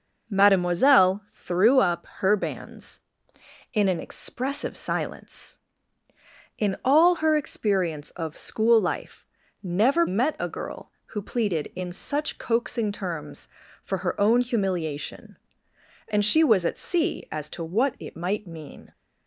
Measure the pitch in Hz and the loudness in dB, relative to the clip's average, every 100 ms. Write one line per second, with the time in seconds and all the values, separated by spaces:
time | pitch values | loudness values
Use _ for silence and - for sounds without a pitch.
0 | _ _ _ 196 202 185 175 175 269 247 | _ _ _ 2 4 4 2 2 6 6
1 | 185 202 _ - - 180 214 269 185 170 | 4 0 _ -20 -4 2 4 4 2 -2
2 | - - 190 208 165 120 113 - - - | -8 -4 0 0 0 -6 -12 -10 -10 -10
3 | _ _ _ _ - - _ 220 196 170 | _ _ _ _ -20 -20 _ 0 2 0
4 | - - - - 262 285 143 - - 175 | -4 -6 -6 -4 -4 -2 -4 -6 -4 -4
5 | 156 - - - - - _ _ _ _ | -4 -8 -12 -8 -8 -10 _ _ _ _
6 | _ _ _ - _ _ 208 190 - 294 | _ _ _ -20 _ _ -2 0 2 4
7 | 349 349 311 202 196 - 214 196 175 151 | 4 4 2 0 -2 -4 0 2 0 -4
8 | 147 - 160 - - - 220 233 180 98 | -10 -6 -6 -6 -8 -2 4 4 4 -2
9 | - - _ _ _ _ 185 180 233 311 | -8 -20 _ _ _ _ -4 2 2 4
10 | 320 190 285 - 175 - - - - _ | 0 2 0 -2 -6 -4 -6 -8 -12 _
11 | _ 208 208 247 220 165 147 - 180 180 | _ -8 -4 -2 0 -2 -4 -6 -6 -6
12 | - 285 294 - - 240 233 - 214 202 | -2 -2 -4 -10 -2 -2 0 -4 -4 -4
13 | 185 160 147 147 - _ - - - 185 | -6 -6 -8 -10 -10 _ -20 -20 -6 -2
14 | 190 - 202 247 240 226 190 180 160 143 | -2 0 2 2 2 0 0 -2 -4 -6
15 | - - - 170 _ _ _ _ _ _ | -8 -10 -16 -20 _ _ _ _ _ _
16 | - 208 208 311 311 196 175 - - 349 | -4 0 2 4 6 4 4 -2 -2 0
17 | 214 - - 156 147 - 165 190 262 - | 0 -2 -6 -8 -6 -8 -4 0 -2 -4
18 | 160 - 175 214 208 165 147 - - _ | -10 -6 -4 -4 -4 -10 -10 -14 -18 _
19 | _ _ | _ _